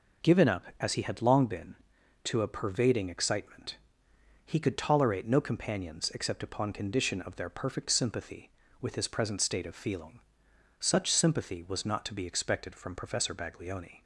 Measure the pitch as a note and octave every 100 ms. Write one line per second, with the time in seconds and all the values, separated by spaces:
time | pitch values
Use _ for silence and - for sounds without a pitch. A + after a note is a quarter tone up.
0 | _ _ - F3+ C#3+ F2+ - - G#2 -
1 | G#2 G2 A#2 C3+ A#2+ F2 D#2+ F2 _ _
2 | _ _ - A#2 G2+ - G#2+ F#2+ B2 A#2
3 | F#2 F2 - G#2+ - - - - _ _
4 | _ _ _ _ - D#3 C#3+ - - D3+
5 | B2+ F#2+ A2 C#3 - A#2 - G#2 E2+ D#2
6 | - - - G2+ - - G#2 G2 G2+ B2+
7 | - G2 F#2+ - F2 - C3+ - - -
8 | B2 G#2 - - - _ _ _ B2+ -
9 | G2+ - G#2+ G2 - G2 E2+ - A2+ F#2
10 | D#2+ - _ _ _ _ _ _ - -
11 | - - E3 C#3+ - F2 F2+ F#2+ G#2+ G#2
12 | - G2+ F2 - - G#2 F#2 - - F2+
13 | - A2 - - E2+ - F2 F#2+ E2 -